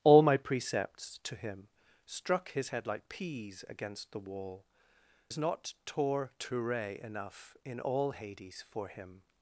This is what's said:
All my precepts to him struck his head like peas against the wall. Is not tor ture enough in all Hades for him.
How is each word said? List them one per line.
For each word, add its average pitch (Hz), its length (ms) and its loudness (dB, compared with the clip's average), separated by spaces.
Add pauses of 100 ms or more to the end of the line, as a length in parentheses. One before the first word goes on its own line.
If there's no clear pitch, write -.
All 151 200 12
my 143 120 6
precepts - 880 -4
to - 120 -8
him 101 320 -12 (400)
struck - 440 -2
his 135 180 -4
head 113 200 -6
like 104 220 -6
peas 117 580 -8
against 104 440 -10
the 107 80 -8
wall. 98 460 -10 (640)
Is - 100 -10
not - 380 -4 (100)
tor 139 540 0
ture 117 560 -2
enough 104 680 -10
in 123 160 -8
all 139 320 0
Hades 101 600 -12
for 101 160 -6
him. 92 340 -14 (200)